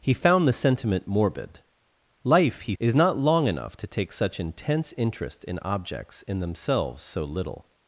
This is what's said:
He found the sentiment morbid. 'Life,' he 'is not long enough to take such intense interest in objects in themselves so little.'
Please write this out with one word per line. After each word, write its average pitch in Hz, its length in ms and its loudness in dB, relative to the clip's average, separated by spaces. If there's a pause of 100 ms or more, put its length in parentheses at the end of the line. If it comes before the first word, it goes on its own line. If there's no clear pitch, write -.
He 131 120 2
found 175 340 4
the 123 60 4
sentiment 120 540 2
morbid. 98 540 -2 (600)
'Life,' 143 380 4
he 104 180 -4
'is 117 160 2
not 151 240 4
long 151 280 4
enough 65 300 -2
to 101 100 -10
take - 240 -4
such 98 300 -2
intense 147 560 -4
interest - 480 -4
in 90 160 -6
objects 90 640 -6
in 95 180 -4
themselves 85 640 -2
so - 220 -4
little.' 78 440 -6 (180)